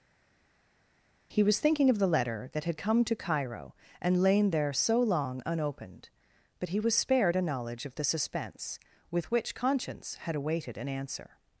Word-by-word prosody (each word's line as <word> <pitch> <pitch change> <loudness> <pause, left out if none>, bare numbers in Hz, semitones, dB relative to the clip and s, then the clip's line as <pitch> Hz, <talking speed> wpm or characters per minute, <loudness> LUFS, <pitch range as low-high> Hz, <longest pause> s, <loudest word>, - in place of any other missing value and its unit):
He 210 - +4
was 210 0 +4
thinking 300 -3 +4
of 235 - +4
the 195 -3 +2
letter 120 -4 0
that 155 +1 -4
had 170 -2 -1
come 220 +7 +2
to 230 - 0
Cairo 125 - -3 0.3
and 180 +1 +3
lain 200 +1 +5
there 150 -4 0
so 225 - +3
long 145 - 0
unopened, 145 - -5 0.5
but 180 - -4
he 200 +4 0
was 230 0 +2
spared 220 -9 +4
a - - +2
knowledge 125 -5 -4
of 135 - -10
the 150 - -4
suspense 150 +1 -2 0.3
with 175 +3 -2
which 240 -2 0
Conscience 260 +1 -2
had 165 -3 -3
awaited 155 +3 -3
an 140 - -6
answer. 135 0 -7
170 Hz, 170 wpm, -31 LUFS, 140-210 Hz, 0.5 s, lain